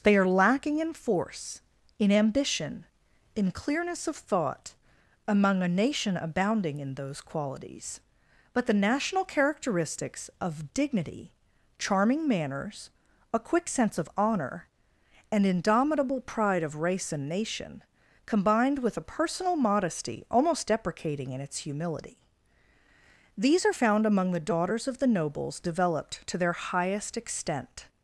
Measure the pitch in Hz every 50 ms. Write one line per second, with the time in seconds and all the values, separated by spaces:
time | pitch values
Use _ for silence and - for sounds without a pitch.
0 | - 214 208 202 185 185 185 190 190 208 262 277 - 302 294 311 320 330 311 -
1 | - 254 202 170 - - - - - - - - _ _ _ _ _ _ _ _
2 | 214 196 202 208 214 220 208 269 285 - - - 160 139 - - - _ _ _
3 | _ _ _ _ _ _ _ 220 202 185 - - - - 294 330 349 349 349 -
4 | - 330 302 - - - 214 180 156 131 - - _ - - _ _ _ _ _
5 | _ _ _ _ _ - 208 202 196 196 196 185 185 175 175 185 220 277 294 -
6 | - 214 180 156 - 160 151 185 190 208 226 220 185 156 139 147 139 135 135 139
7 | 139 135 143 - - - - 160 147 135 131 - - - 67 - - - - -
8 | _ _ _ _ _ _ _ _ _ _ _ 247 240 - 208 202 202 208 254 277
9 | - - 381 381 381 - - 302 269 285 302 - - 269 196 170 160 - - -
10 | 143 - - - - - _ _ - 175 151 156 156 139 _ 262 294 285 - 196
11 | 147 - - - - - _ _ _ _ _ _ _ _ _ - - - 208 190
12 | 202 226 262 311 320 294 226 175 151 135 135 139 - 208 - - - - _ _
13 | _ _ _ _ _ _ - 226 226 - - 349 349 - - - 226 202 - -
14 | 160 - _ - 202 220 226 180 139 - - 170 - _ _ _ _ _ _ _
15 | _ _ _ - _ _ 220 208 196 196 180 175 160 214 214 240 269 302 311 285
16 | 277 254 277 254 - - - 233 214 202 190 180 160 147 156 151 160 175 185 185
17 | - - 165 147 135 143 160 190 226 - - - - 76 71 - _ _ _ _
18 | _ _ _ _ _ - - 208 175 214 214 226 247 269 285 277 247 214 - -
19 | 156 - - - 320 339 - - 370 359 359 311 254 208 202 208 190 160 - -
20 | - - 117 - - _ - 240 294 240 254 - - - 214 214 - 175 156 -
21 | - 160 147 143 131 131 127 131 139 - - - - 156 139 147 170 175 156 -
22 | - - - _ _ _ _ _ _ _ _ _ _ _ _ _ _ _ _ _
23 | _ _ _ _ _ _ _ - 196 269 320 370 - 427 370 - 262 214 208 214
24 | 220 214 208 196 185 185 180 175 151 - 170 165 175 190 220 226 - 277 240 -
25 | 277 254 226 180 156 147 143 147 139 139 - - - 175 160 180 180 175 165 143
26 | - _ - - - - - 175 180 175 175 - - - - 180 180 185 196 208
27 | - - - 233 233 - - - - - 156 135 - _ _ - - - _ _